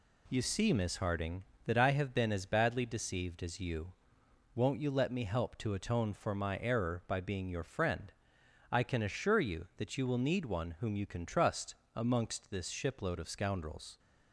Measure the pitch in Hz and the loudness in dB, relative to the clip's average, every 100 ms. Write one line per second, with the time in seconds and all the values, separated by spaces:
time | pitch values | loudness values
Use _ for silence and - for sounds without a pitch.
0 | _ _ - 127 120 - 220 127 87 - | _ _ -4 -2 0 2 4 4 2 0
1 | 92 85 82 90 - _ - 117 131 139 | 0 0 -2 -6 -10 _ 0 6 6 4
2 | 139 127 113 101 95 107 117 120 117 113 | 0 2 2 0 2 4 4 2 -2 -4
3 | - 92 90 85 87 - 87 80 87 - | -2 -2 -4 -4 -8 -4 -4 -4 -6 -14
4 | _ _ _ _ _ 117 127 117 147 135 | _ _ _ _ _ 2 2 2 0 2
5 | 123 123 107 123 107 - 113 98 - 120 | 2 0 0 0 0 -2 -4 -2 0 0
6 | 110 95 - 98 98 98 110 123 85 85 | 0 -2 -4 -2 -2 -2 0 0 0 -4
7 | - 95 92 98 92 87 82 - 160 98 | -2 -4 -2 -4 -2 -4 -6 -2 0 -2
8 | 101 _ _ _ _ _ - 120 127 123 | -8 _ _ _ _ _ -2 0 2 0
9 | 101 - 196 220 127 82 87 - 107 - | 0 -2 2 2 2 -2 -6 -8 -6 -2
10 | 127 123 135 190 135 87 82 80 113 101 | 0 2 2 0 0 -2 -2 -4 -2 -2
11 | 101 90 85 175 139 - - - _ - | -2 -4 -2 2 2 2 -10 -14 _ -4
12 | 120 123 110 - - 95 - - 139 - | 0 2 0 -6 -6 -6 -6 -4 -4 -2
13 | 98 85 78 - 101 95 78 80 - - | -2 -2 -6 -2 -2 0 -4 -10 -14 -18
14 | _ _ _ | _ _ _